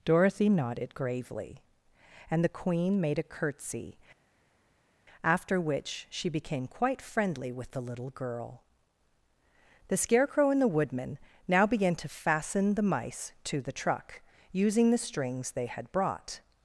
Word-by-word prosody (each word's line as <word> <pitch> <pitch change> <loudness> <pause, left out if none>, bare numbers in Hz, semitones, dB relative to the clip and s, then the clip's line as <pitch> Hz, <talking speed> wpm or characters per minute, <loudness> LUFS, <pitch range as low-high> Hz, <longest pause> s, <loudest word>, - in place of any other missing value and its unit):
Dorothy 195 +5 +5
nodded 120 - +1
gravely 125 -3 -6 0.7
and 160 +1 +2
the - - +3
Queen 185 +3 0
made 150 -1 0
a - - -1
curtsy, 155 -2 -6 1.3
after 180 +3 +3
which 150 -5 -3
she 180 - -2
became 150 -5 -4
quite 250 - -1
friendly 170 - -2
with 125 -1 -10
the 135 - -6
little 125 +2 -8
girl. 120 -2 -8 1.3
The 190 - +1
Scarecrow 275 +6 +5
and 275 0 +4
the 255 - +6
Woodman 140 - -1 0.3
now 185 +2 +7
began 200 -6 +2
to 160 -1 -9
fasten 175 +7 +1
the 220 - +1
mice 195 - -2
to - - -2
the - - -7
truck, - - -3 0.3
using 215 +4 +5
the 240 - +5
strings 130 - -4
they 125 -2 -3
had 120 0 -10
brought. 190 -1 -2
165 Hz, 140 wpm, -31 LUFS, 130-205 Hz, 1.3 s, now